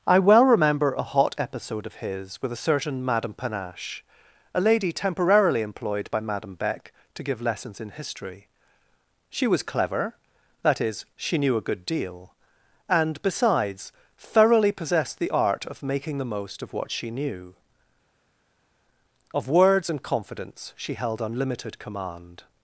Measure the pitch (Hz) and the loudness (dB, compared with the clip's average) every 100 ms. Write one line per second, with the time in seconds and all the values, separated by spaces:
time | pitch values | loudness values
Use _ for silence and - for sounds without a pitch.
0 | - 185 190 220 262 220 151 147 143 127 | 6 6 8 8 8 6 4 4 0 0
1 | 131 143 139 - 127 120 - 107 104 - | 0 2 2 0 -6 -6 -6 -6 -8 -8
2 | 107 95 95 - 123 117 - 143 151 131 | -6 -6 -8 -8 -6 -4 0 0 0 -4
3 | 127 117 110 95 123 107 92 - - - | 0 -2 -2 -6 -6 -4 -8 -12 -12 -12
4 | _ _ _ _ _ 175 208 226 185 - | _ _ _ _ _ 0 2 2 0 -2
5 | 196 180 175 208 190 123 107 - 113 104 | -4 0 4 6 4 2 -2 -6 -4 -4
6 | 101 110 110 101 98 92 107 110 - _ | -2 -4 -2 -6 -6 -6 -4 -4 -12 _
7 | _ - 135 117 120 107 120 101 107 120 | _ -10 -6 -2 -2 -4 -10 -10 -12 -10
8 | - - 98 92 _ _ _ _ _ _ | -12 -10 -12 -12 _ _ _ _ _ _
9 | _ _ _ - 247 175 - 123 90 98 | _ _ _ -2 2 2 0 -2 0 0
10 | 202 _ _ _ _ _ 160 135 117 104 | -4 _ _ _ _ _ 0 2 -2 -4
11 | - - - 160 139 117 - 101 92 160 | -14 -10 -2 0 2 2 0 -6 -4 -4
12 | 92 90 92 _ _ _ _ _ - 175 | -4 -8 -18 _ _ _ _ _ 0 2
13 | 160 151 196 - 233 147 104 98 - _ | 2 0 -2 2 4 4 0 -4 -14 _
14 | _ _ - 220 220 233 208 202 160 170 | _ _ 2 6 8 6 4 0 0 0
15 | 143 - 170 147 107 - - - 135 139 | 0 -4 -2 2 2 0 -4 -6 -4 -2
16 | 156 143 127 104 101 - 123 107 - - | -2 -4 -4 -4 -6 -10 -8 -6 -4 -6
17 | 117 120 143 92 90 - _ _ _ _ | -6 -6 -6 -6 -12 -20 _ _ _ _
18 | _ _ _ _ _ _ _ _ _ _ | _ _ _ _ _ _ _ _ _ _
19 | _ _ _ 151 120 165 190 190 180 151 | _ _ _ -6 2 6 6 4 0 -6
20 | - 127 101 98 87 - - - - - | -2 -4 -4 -10 -10 -12 -18 -12 -8 -4
21 | 120 110 110 117 135 123 113 - - 101 | -4 -2 -4 -2 -4 -4 -8 -10 -10 -6
22 | 92 85 87 87 _ _ | -6 -8 -16 -20 _ _